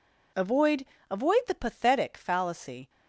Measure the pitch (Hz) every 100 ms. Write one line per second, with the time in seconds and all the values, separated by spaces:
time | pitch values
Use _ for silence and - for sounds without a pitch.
0 | _ _ _ - 185 262 302 294 262 _
1 | _ 196 285 453 494 370 226 - 233 262
2 | 151 - - 180 180 170 - 123 135 _